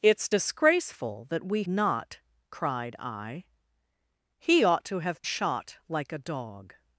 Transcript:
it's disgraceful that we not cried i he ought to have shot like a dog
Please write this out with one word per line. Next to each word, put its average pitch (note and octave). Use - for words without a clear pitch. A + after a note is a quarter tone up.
it's -
disgraceful F#3+
that E3
we G3+
not F3+
cried B2
i A2+
he E4
ought E3+
to G3
have E3+
shot -
like D3+
a D#3
dog A2